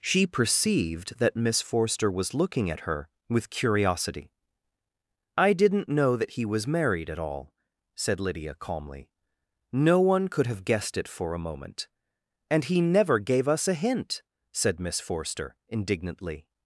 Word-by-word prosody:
She 190 +1 +4
perceived 120 - +1
that 120 - +3
Miss 115 0 +2
Forster 115 -2 +1
was 95 +1 -3
looking 130 - 0
at 80 - -7
her 80 -1 -5 0.2
with 115 -1 -1
curiosity. 105 -7 0 1.1
"I 195 +2 +7
didn't 200 -5 +3
know 135 -4 +4
that - - -3
he 120 - -4
was 110 +8 -1
married 95 - 0
at 80 - -7
all," 70 -3 -8 0.4
said - - -1
Lydia 85 -6 -5
calmly. 70 -3 -10 0.6
"No 160 +8 +5
one 190 0 +4
could 145 -8 0
have 105 -6 -6
guessed 110 -2 0
it - - -3
for 85 - -6
a 85 -1 -7
moment, 75 -4 -9 0.6
and 155 +1 +3
he 180 -1 +2
never 175 - +5
gave 130 +7 +1
us 155 +5 +2
a 185 -4 +1
hint," 235 +1 -2 0.3
said 80 - +1
Miss 85 -2 -2
Forster - - -6
indignantly. 90 -7 -5
115 Hz, 155 wpm, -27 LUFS, -, 1.1 s, I